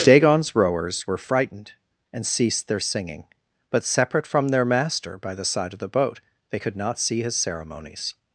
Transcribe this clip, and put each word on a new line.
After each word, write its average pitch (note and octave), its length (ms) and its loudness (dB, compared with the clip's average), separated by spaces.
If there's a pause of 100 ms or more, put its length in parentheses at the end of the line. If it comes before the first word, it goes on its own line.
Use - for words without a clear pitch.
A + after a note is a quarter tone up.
Dagon's D3+ 520 6
rowers F2+ 520 0
were F#2 120 -2
frightened, B2+ 540 -4 (380)
and A#2 160 -6
ceased - 420 0
their G#2 120 -2
singing; E2+ 460 -6 (420)
but A#2+ 140 0
separate - 440 0
from C#3 220 2
their C3 160 2
master B2 540 -2
by F#2+ 160 -8
the F#2+ 100 -8
side F#2+ 280 -4
of G2+ 80 -16
the G2 80 -8
boat, B2 320 -2 (300)
they G#2 100 -4
could G#2 180 -6
not G#2 220 -4
see A2+ 240 -2
his A#2 120 -4
ceremonies. D#2+ 800 -6 (200)